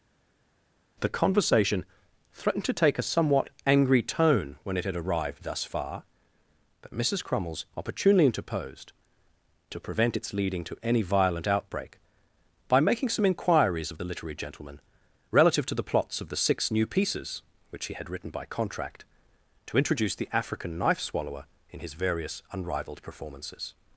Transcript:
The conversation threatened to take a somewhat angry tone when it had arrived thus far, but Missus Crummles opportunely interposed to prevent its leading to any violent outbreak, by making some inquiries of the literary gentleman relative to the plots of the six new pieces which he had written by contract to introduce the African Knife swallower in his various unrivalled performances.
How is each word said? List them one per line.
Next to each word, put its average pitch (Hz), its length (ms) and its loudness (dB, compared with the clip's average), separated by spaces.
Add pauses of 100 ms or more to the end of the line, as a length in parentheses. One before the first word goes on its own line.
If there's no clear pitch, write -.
(1000)
The 104 80 0
conversation 117 760 2 (500)
threatened - 300 -2
to 247 80 0
take - 260 4
a - 40 -2
somewhat 147 480 2 (140)
angry 135 380 6
tone 107 640 2
when 95 120 -2
it 87 60 0
had 87 140 -2
arrived 82 480 -2
thus 76 180 -6
far, 73 400 -6 (800)
but - 120 -18
Missus 120 300 -2
Crummles 85 420 -4 (120)
opportunely 190 500 4
interposed 95 680 -4 (760)
to - 80 -10
prevent 113 380 0
its - 180 -4
leading 95 320 0
to - 180 -8
any 117 200 2
violent 90 440 2
outbreak, 90 520 -2 (680)
by 135 120 6
making 226 300 2
some 208 160 0
inquiries 117 680 2
of 76 80 -12
the 90 80 -6
literary 82 300 -6
gentleman 71 460 -10 (500)
relative 147 360 4
to - 80 -4
the 113 80 0
plots - 380 0
of 85 80 -8
the - 80 -6
six - 340 0
new 110 160 2
pieces - 560 -4 (280)
which - 160 -8
he - 80 -8
had - 160 -10
written 90 200 -6
by 69 140 -6
contract - 600 -6 (600)
to - 120 0
introduce 113 360 0
the - 160 -6
African 92 460 -4
Knife 127 240 0
swallower 73 460 -6 (240)
in 82 100 -12
his 80 140 -10
various 85 480 -4 (100)
unrivalled 76 500 -6
performances. - 720 -12 (220)